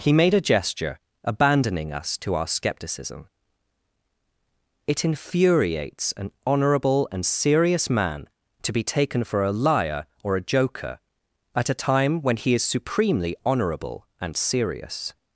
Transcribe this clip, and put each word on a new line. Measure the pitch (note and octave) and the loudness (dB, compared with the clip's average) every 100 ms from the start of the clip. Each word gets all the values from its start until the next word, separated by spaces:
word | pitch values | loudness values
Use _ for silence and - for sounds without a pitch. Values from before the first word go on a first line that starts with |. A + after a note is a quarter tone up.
He | D3+ | 4
made | D#3 F3 | 6 6
a | G3+ | 4
gesture, | - G#2+ - - D#2 C2+ _ _ | 2 2 2 -6 -8 -8 _ _
abandoning | - G#2+ C#3+ C#3+ A2+ F2 D#2 | -8 2 4 4 2 -2 -4
us | D2 - - | -8 -8 -8
to | - | -4
our | E2 E2 | -2 -2
scepticism. | - G#2+ - E2 - C2+ - - _ _ _ _ _ _ _ _ _ _ _ _ _ _ _ - | -2 -4 -4 -10 -10 -10 -12 -18 _ _ _ _ _ _ _ _ _ _ _ _ _ _ _ -4
It | D3 | 0
infuriates | E3 D3+ - E3+ F3+ E3+ F#2 D#2+ C#2+ - - - | 0 -2 -2 2 4 4 2 -2 -6 -6 -8 -6
an | G2 _ | -10 _
honourable | - C#3 C#3+ C#3+ C3+ C3+ C#3 | -2 2 2 2 2 2 0
and | F#2+ | -4
serious | - - D3 D3+ E3+ F3 - | -4 0 2 4 4 0 0
man | A#2 F2+ D2 - _ _ _ | 0 0 -4 -12 _ _ _
to | - | -4
be | A#2 | -2
taken | A2 C#3+ C#3+ B2 | 0 0 0 0
for | A2+ G#2 | 0 0
a | G2 | 0
liar | G#2 C#3+ C#3+ D#2+ D2 D2 _ | 2 2 2 0 -4 -8 _
or | G2+ F#2+ | -4 -4
a | |
joker | - C3+ C3 - B1 B1+ _ _ _ _ _ | 0 0 0 -4 -12 -12 _ _ _ _ _
at | A#2+ A#2+ | -4 -2
a | |
time | C3 - C3+ C#3 E3 | -2 2 2 2 0
when | C3+ A2+ | 0 0
he | C3 | 2
is | A#2+ | 2
supremely | - B2+ - - G#3+ B2+ E2+ - | 0 -4 -2 0 2 2 0 -2
honourable | A#2+ C3 F#2 D2+ C#2+ G#1+ _ _ | -2 0 0 -2 -8 -10 _ _
and | F2+ | -6
serious. | D2 - B2+ G#2+ B1+ - - - - _ | -4 -2 0 -2 -4 -10 -12 -12 -14 _